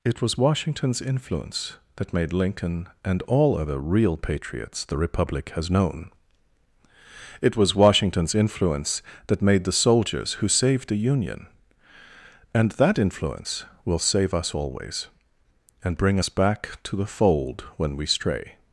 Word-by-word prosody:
It 120 -2 -1
was 115 -4 0
Washington's 140 -1 +1
influence 130 -1 -5 0.2
that - - -6
made 85 -2 -2
Lincoln 90 -2 -3 0.2
and 95 -1 -1
all 140 +3 +4
other 75 -3 -3
real 85 +5 +1
patriots - - -6
the - - -6
Republic 85 +2 -3
has 85 +1 -5
known; 95 -2 0 1.3
it - - +2
was 100 -4 +4
Washington's 100 -5 +5
influence 100 -9 0 0.2
that - - 0
made 100 -2 +5
the 95 -1 +2
soldiers 115 -4 +2
who 105 - +1
saved 130 +5 +3
the 105 - 0
Union; 120 0 -1 1.1
and 110 -2 +3
that - - +5
influence - - -3 0.2
will 85 -2 0
save 95 +2 +2
us 85 0 -2
always, 70 -3 -6 0.7
and 90 -3 -3
bring 95 0 +2
us 90 - +1
back 100 +2 -1
to - - -6
the 100 0 -3
fold - - +1
when 75 -3 -3
we 75 +1 -6
stray. - - -1
95 Hz, 145 wpm, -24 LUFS, 85-115 Hz, 1.3 s, Washington's